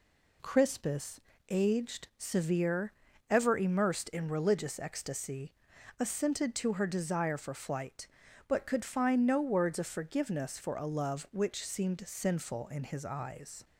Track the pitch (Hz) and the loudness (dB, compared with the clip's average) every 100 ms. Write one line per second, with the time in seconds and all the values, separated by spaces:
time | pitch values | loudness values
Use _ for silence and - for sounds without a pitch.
0 | _ _ _ _ - 262 269 - 151 143 | _ _ _ _ 2 6 6 2 -4 -4
1 | - - _ _ _ 190 202 226 240 - | -6 -14 _ _ _ 2 4 2 -2 -10
2 | - _ - 190 160 175 170 175 214 _ | -14 _ -2 0 2 2 2 0 -4 _
3 | _ _ _ 226 240 220 190 185 202 165 | _ _ _ 6 6 4 2 4 4 2
4 | - 170 160 156 165 202 147 - 147 - | -4 -4 -2 2 4 4 2 -6 -8 -8
5 | - 139 - 135 143 _ _ - - - | -6 -6 -6 -8 -10 _ _ -20 -20 -6
6 | 240 - 294 285 277 - 233 190 196 185 | -4 0 0 2 -2 0 -2 0 0 0
7 | 160 175 165 147 - - - 135 135 - | 0 0 0 0 -6 -8 -4 -4 -4 -12
8 | - - - - - 269 - 254 - 262 | -20 -20 -20 -20 -2 -2 0 -2 0 2
9 | 254 254 240 269 285 190 175 165 170 - | 4 6 4 4 4 4 4 0 -4 -6
10 | 160 277 285 156 131 - - - 151 151 | -2 -2 0 -2 -2 -6 -4 -4 -2 0
11 | 139 139 - 196 202 - - - 185 180 | 0 -2 -6 -2 -2 -2 -8 -2 -2 -2
12 | 196 - 190 175 - 117 - 147 131 143 | -8 -2 0 0 -2 -6 -6 -8 -6 -6
13 | 147 139 131 123 139 - - | -6 -6 -8 -10 -14 -16 -18